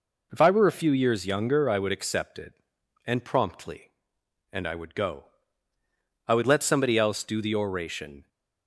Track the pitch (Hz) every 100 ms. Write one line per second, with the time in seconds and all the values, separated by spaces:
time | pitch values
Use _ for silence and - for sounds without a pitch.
0 | _ _ _ - 165 202 196 - 165 135
1 | 127 110 92 98 117 147 139 101 98 98
2 | - 95 78 - 76 _ _ _ _ _
3 | - 123 - 135 98 - - 78 - _
4 | _ _ _ _ _ 98 85 85 82 -
5 | 98 71 _ _ _ _ _ _ _ _
6 | _ _ - 117 117 147 - 147 131 110
7 | 107 101 - 110 107 107 101 92 82 -
8 | 73 71 _ _ _ _